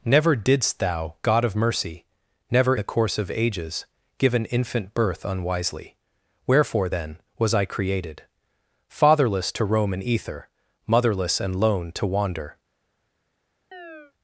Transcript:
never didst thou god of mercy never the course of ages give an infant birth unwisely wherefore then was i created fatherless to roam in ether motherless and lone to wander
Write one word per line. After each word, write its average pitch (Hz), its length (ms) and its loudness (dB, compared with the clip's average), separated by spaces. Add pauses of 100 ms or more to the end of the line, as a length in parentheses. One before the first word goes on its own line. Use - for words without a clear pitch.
never 147 320 4
didst 127 440 2
thou 82 420 -2
god 117 240 2
of 101 100 -4
mercy 107 500 -2 (440)
never 127 260 2
the 101 80 -4
course - 340 0
of 98 120 -4
ages 92 560 -4 (320)
give 123 160 2
an 113 120 0
infant 120 480 -4
birth 101 300 -2
unwisely 90 720 -4 (500)
wherefore 123 440 2
then 80 320 -6 (180)
was 110 160 2
i 101 120 2
created 95 580 -4 (640)
fatherless 139 640 2
to - 120 -2
roam 104 300 0
in 95 80 -4
ether 95 460 -4 (400)
motherless 110 520 2
and 95 140 -2
lone 92 380 0
to - 140 -4
wander 90 520 -4 (1700)